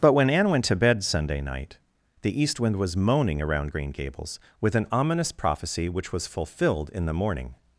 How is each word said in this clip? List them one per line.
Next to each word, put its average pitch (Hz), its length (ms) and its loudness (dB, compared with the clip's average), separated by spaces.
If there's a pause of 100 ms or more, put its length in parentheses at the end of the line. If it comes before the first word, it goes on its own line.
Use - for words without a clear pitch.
But 151 120 8
when 135 180 6
Anne 196 180 4
went 139 160 2
to - 100 2
bed 110 280 4
Sunday 73 380 -2
night 67 360 -10 (460)
the 117 180 0
east 147 180 -2
wind 113 160 2
was 95 220 -2
moaning 101 440 2
around 76 320 -2
Green 71 200 -4
Gables 69 480 -10 (200)
with 107 160 0
an 110 160 2
ominous 160 400 0
prophecy 85 560 -2
which 90 240 -6
was 90 160 -6
fulfilled 85 680 -2
in 87 120 -2
the 78 80 -2
morning. 78 420 -4 (220)